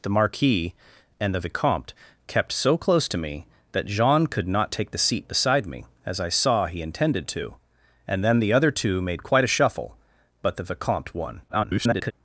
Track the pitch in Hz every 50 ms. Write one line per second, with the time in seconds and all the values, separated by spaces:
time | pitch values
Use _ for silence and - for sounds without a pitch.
0 | - 101 101 107 107 104 - - 143 135 113 90 82 85 - _ - - - -
1 | _ _ _ _ 104 101 92 92 87 85 - - - 143 98 73 64 - - _
2 | - - _ _ _ - - 113 - - - - - 131 156 170 - - 175 165
3 | - - - 87 80 76 73 73 - _ _ _ _ _ - 98 - 101 104 104
4 | 117 131 147 156 165 - - 113 90 92 95 104 107 - - - 104 - - -
5 | - - 127 95 - - - - - 131 131 143 107 82 65 62 - - _ _
6 | _ - 92 101 90 87 - - - 139 120 107 92 82 85 87 80 80 78 -
7 | 151 160 131 95 71 - - 85 71 55 - - _ _ _ _ _ _ _ _
8 | _ - 98 95 98 110 120 120 110 101 110 135 160 151 - - - 107 92 92
9 | 90 90 87 85 - - - 131 131 - - - 143 120 - 78 60 - - _
10 | _ _ _ _ _ _ _ _ - 95 - - 87 - 90 - - - 104 85
11 | - - - 82 - 60 57 - - _ - 107 104 104 95 104 - - - 92
12 | - 110 - _